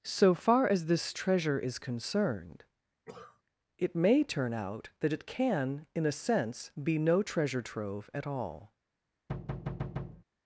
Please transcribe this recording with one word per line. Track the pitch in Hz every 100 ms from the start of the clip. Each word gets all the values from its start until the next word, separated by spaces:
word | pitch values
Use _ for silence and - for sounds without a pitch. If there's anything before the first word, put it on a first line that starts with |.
So | - - 190
far | 175 - 247 226
as | 196 160
this | 170 -
treasure | - - 185 156 139
is | 127 -
concerned, | - 120 - 202 196 104 85 - - _ _ _ - - - _ _ _ _ _
it | 180
may | 170 180 269
turn | 294 - 123
out | 117 95 107 - _
that | 156
it | 151 -
can, | - 262 175 131 143 160
in | 170 156
a |
sense, | - - 220 113 - - -
be | 143 156
no | 160 175
treasure | 208 175 147 127
trove | 113 110 104 104 -
at | 143 143
all." | 139 101 76 104 _ _ _ _ _ _ - - 135 - - - - - - _ _